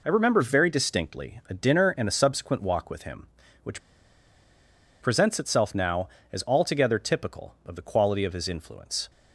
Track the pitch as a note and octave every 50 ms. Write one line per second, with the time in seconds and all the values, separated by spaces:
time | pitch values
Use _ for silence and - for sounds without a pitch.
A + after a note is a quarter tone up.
0 | _ D3+ F3 A3 A3 B3 A#3 G3+ C3+ A2+ C#3 C#3 E3+ F3 D#3 C3+ - - - F#2
1 | D#2+ C#2+ - C#2 C#2 B1 - - _ - G2+ F#2+ - B2+ D3 F3 F#3+ F#3+ - -
2 | A2+ G2+ - - - C#3 C3+ - - - C#3 A#2+ G#2 F#2+ F2+ E2 - - - -
3 | - - B1+ - - _ _ _ _ - _ _ _ - - - _ _ _ _
4 | _ _ _ _ _ _ _ _ _ _ _ _ _ _ _ _ _ _ _ _
5 | - B2+ A2+ - F#3+ - - - - - - B2+ G#2+ - - G2 F#2 F2 F2 F2+
6 | F#2 - - - _ _ - F#2+ - - C3 D3+ F3 - E3 C#3+ C3+ A#2 A2+ G#2+
7 | - - E3+ - - F2+ - - - - - _ _ - F2+ F2 - - - A2+
8 | G#2 G2+ G#2 G2+ G2 F#2 F2+ F2 D#2+ F#2 F2 D#2 - - A1 G1+ G1+ - - -
9 | - - _ _ _ _